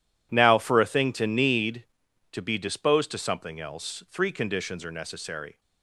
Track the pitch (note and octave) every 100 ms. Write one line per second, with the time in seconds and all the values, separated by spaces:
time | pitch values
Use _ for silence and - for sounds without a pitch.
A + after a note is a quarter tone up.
0 | _ _ _ A#2+ A#2+ A2 - A#2+ G#2+ C#3
1 | C3+ - A2 A2+ C3+ A#2+ A2 A#2+ _ _
2 | _ _ _ - F#2 G#2+ F#2+ - D3 D3+
3 | D3 C#3 - F2 E2+ D#2+ D2+ D#2 - -
4 | - - F#3+ - G#2+ G2 - F2+ E2 E2
5 | E2 E2 - D#2+ D2 _ _ _